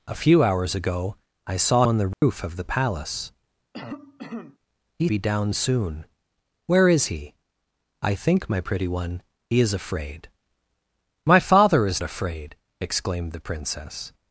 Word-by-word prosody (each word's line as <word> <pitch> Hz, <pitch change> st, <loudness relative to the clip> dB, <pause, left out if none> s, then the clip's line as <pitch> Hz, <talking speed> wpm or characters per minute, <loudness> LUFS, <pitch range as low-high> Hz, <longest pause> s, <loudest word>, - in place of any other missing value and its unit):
A -, -, -8 dB
few 160 Hz, 0 st, +6 dB
hours 90 Hz, -2 st, 0 dB
ago 95 Hz, +1 st, -4 dB, 0.3 s
I 95 Hz, -, -4 dB
saw 125 Hz, +7 st, +4 dB
on 115 Hz, -1 st, +2 dB
the 100 Hz, -2 st, 0 dB
roof 95 Hz, -, -1 dB
of 85 Hz, 0 st, -8 dB
the 90 Hz, -, -7 dB
palace. 130 Hz, +8 st, -4 dB, 1.7 s
He 170 Hz, -, +1 dB
be 105 Hz, -, 0 dB
down 105 Hz, 0 st, -2 dB
soon. 100 Hz, -11 st, -2 dB, 0.6 s
Where 185 Hz, +1 st, +6 dB
is 160 Hz, -6 st, +4 dB
he? 75 Hz, -2 st, -9 dB, 0.7 s
I 100 Hz, -, -1 dB
think, 165 Hz, -, 0 dB
my 105 Hz, -4 st, -1 dB
pretty 95 Hz, -1 st, -4 dB
one, 90 Hz, 0 st, -6 dB, 0.3 s
he 120 Hz, +1 st, +3 dB
is 115 Hz, -4 st, +2 dB
afraid." 75 Hz, -6 st, -7 dB, 1.0 s
"My 180 Hz, +4 st, +8 dB
father 190 Hz, -, +5 dB
is 90 Hz, -3 st, -2 dB
afraid!" 80 Hz, -5 st, -8 dB, 0.2 s
exclaimed 85 Hz, -3 st, -4 dB
the 85 Hz, -, -11 dB
Princess. 75 Hz, -3 st, -8 dB
95 Hz, 145 wpm, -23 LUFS, 90-125 Hz, 1.7 s, My